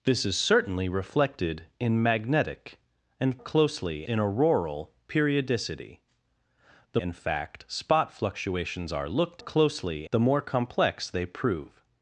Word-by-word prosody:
This 130 -2 +3
is 100 -1 0
certainly 95 -1 +3
reflected 95 - -1
in 115 -2 +2
magnetic, 115 +5 +1 0.4
and 130 -1 +1
closely 140 - 0
in 110 +7 -2
auroral 100 - +1
periodicity. 140 -6 0 0.9
The - - +2
in 90 -1 -3
fact, 85 - -5
spot - - +1
fluctuations 90 -2 -4
are 70 0 -3
looked 170 +1 -1
closely, 145 - 0
the 115 - +3
more 135 +5 +4
complex 125 -2 0
they 90 -1 -3
prove. 90 - -4
115 Hz, 120 wpm, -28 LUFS, 90-140 Hz, 0.9 s, more